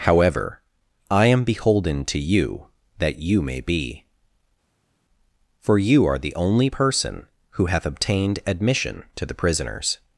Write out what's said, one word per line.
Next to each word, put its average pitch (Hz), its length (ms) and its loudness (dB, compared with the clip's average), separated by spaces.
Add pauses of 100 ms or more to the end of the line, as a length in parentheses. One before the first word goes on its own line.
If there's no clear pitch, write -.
"However, 87 560 2 (480)
I 101 160 4
am 123 160 4
beholden 101 600 0
to - 120 -6
you." 73 520 -2 (280)
"That 76 220 -2
you 87 240 0
may 65 180 -6
be, 73 460 -6 (1500)
for 107 180 2
you 107 280 4
are 69 140 0
the 71 180 -8
only 107 320 2
person 131 640 -4 (240)
who 95 140 0
hath 85 200 -2
obtained 98 600 -2
admission 101 580 -2 (120)
to - 80 -6
the 67 100 -8
prisoners." 73 680 -4 (180)